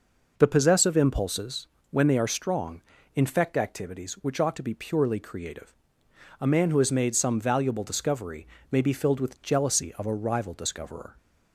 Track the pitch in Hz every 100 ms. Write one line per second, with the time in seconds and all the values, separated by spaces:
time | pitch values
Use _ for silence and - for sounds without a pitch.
0 | _ _ _ _ 143 151 139 180 185 160
1 | 139 117 95 - 107 - - _ _ 139
2 | 147 127 117 - - 180 82 82 _ _
3 | _ - 135 - 165 139 107 - 90 92
4 | 90 - 139 131 156 160 127 110 - 160
5 | 131 107 - 95 85 76 - _ _ _
6 | _ _ - - 135 156 175 151 127 131
7 | 123 117 127 113 120 127 131 110 101 -
8 | 147 135 90 78 - - _ 135 135 135
9 | 143 135 127 - - 143 139 - 82 -
10 | 107 107 110 117 95 82 85 - 76 80
11 | - - _ _ _